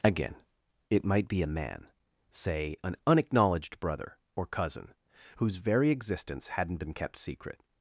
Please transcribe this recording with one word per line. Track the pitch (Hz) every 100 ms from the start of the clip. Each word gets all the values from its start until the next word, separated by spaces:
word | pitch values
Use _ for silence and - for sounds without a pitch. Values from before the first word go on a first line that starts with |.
Again, | 107 82 58 - _ _ _ _ _
it | 104
might | 98 101 -
be | 95
a | 78
man, | 78 67 50 - _ _ _ _
say, | - 98 78 76 76
an | 90 -
unacknowledged | - 160 - 127 101 85 - -
brother | 85 76 - - _
or | - 90
cousin, | - 82 - 50 _ _ _ - -
whose | 110 92
very | 107 113 147
existence | 139 104 90 - 69 -
hadn't | - 87 85
been | 78
kept | 78 78 -
secret. | - 67 - - _ _